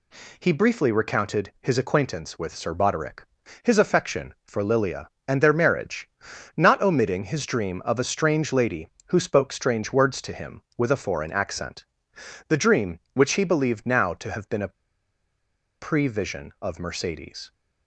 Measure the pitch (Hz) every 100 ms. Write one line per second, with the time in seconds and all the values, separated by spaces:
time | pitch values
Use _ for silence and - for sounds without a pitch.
0 | _ - - - 180 143 226 226 131 107
1 | 107 117 101 107 98 _ - 123 127 156
2 | 131 85 80 - 82 - 87 82 98 82
3 | 65 - - _ - - - 220 294 175
4 | - 87 69 _ _ 104 101 113 98 71
5 | 76 _ - 135 156 151 156 73 55 -
6 | - _ - - - - 185 262 202 151
7 | 101 92 98 156 - 127 98 92 120 113
8 | 123 - 156 156 147 131 117 82 80 _
9 | - 175 175 139 131 - 135 113 107 131
10 | 135 - - - 73 - _ - 120 135
11 | - 82 80 98 98 - 65 - _ _
12 | _ - - - _ 151 220 175 95 85
13 | _ 123 139 - 185 170 131 107 120 123
14 | 95 82 110 101 - 107 98 _ _ _
15 | _ _ _ _ _ _ _ _ - 156
16 | 143 104 90 73 76 _ 101 85 87 -
17 | 90 80 - - - _ _ _